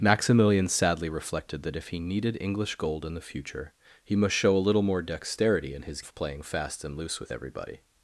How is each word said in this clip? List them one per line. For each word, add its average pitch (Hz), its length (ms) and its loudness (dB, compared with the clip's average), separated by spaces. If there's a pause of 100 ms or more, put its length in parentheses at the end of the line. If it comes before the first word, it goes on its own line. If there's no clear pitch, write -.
Maximilian 104 640 6
sadly 85 420 2
reflected 78 520 -6
that 73 140 -6
if 80 140 -8
he 87 100 -6
needed 101 420 -2
English 101 340 -4
gold 78 300 -4
in 80 80 -6
the 82 80 -8
future 73 500 -10 (320)
he 104 120 -2
must 101 200 4
show 98 220 4
a 95 80 2
little 104 160 4
more 95 220 0
dexterity 82 720 -2
in 71 80 -12
his 76 180 -10
of - 160 -18
playing 71 260 -6
fast 76 440 -6
and 71 120 -8
loose 80 220 -6
with - 140 -10
everybody. - 500 -10 (220)